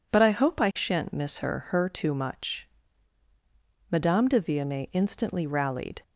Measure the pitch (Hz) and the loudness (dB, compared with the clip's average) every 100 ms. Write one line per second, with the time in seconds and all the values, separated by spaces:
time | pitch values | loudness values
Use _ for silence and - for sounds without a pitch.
0 | _ 214 220 202 285 - 202 - - 147 | _ 4 6 6 2 4 0 0 -2 -2
1 | - 147 143 - 131 135 - 180 180 - | -2 -4 -4 -4 -4 -6 -2 -2 -2 -2
2 | 156 139 131 - - - - _ _ _ | -2 -2 -4 -6 -8 -10 -12 _ _ _
3 | _ _ _ _ _ _ _ _ _ 165 | _ _ _ _ _ _ _ _ _ 0
4 | 170 185 254 254 170 147 143 139 - 180 | 2 4 4 2 2 -2 -2 -6 -2 0
5 | 196 - - 180 151 143 139 127 - - | 0 0 -4 -2 -2 -2 -2 -4 -8 -12
6 | _ | _